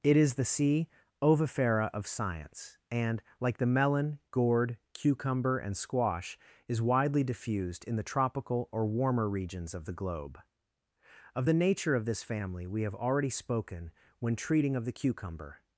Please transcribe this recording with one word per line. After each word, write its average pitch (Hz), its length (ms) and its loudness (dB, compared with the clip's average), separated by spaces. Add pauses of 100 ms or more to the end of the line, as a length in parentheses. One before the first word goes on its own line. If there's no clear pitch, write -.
It 147 140 8
is 147 160 6
the 131 120 0
C. 147 440 2 (320)
ovifera 135 720 4
of 104 140 -6
science, - 720 -8 (100)
and, 113 320 -2 (180)
like 123 200 -2
the 123 80 2
melon, 143 500 2 (140)
gourd, 120 480 2 (140)
cucumber, 131 680 0
and 98 180 -4
squash, 104 640 -2 (280)
is 113 140 -2
widely 135 420 2
diffused 104 600 -2
in 117 140 -2
the 107 120 -4
tropical 123 640 -2
or 110 160 0
warmer 117 420 0
regions 92 460 -4
of 80 100 -8
the 90 80 -6
globe. 82 460 -6 (960)
Of 127 100 0
the 160 100 4
nature 170 420 2
of 110 100 0
this 113 180 -2
family 92 420 -6
we 104 180 -2
have 101 120 -2
already 135 340 0
spoken 98 640 -6 (280)
when 117 180 0
treating 143 400 0
of 117 80 -4
the 120 80 -4
cucumber. 82 680 -4 (180)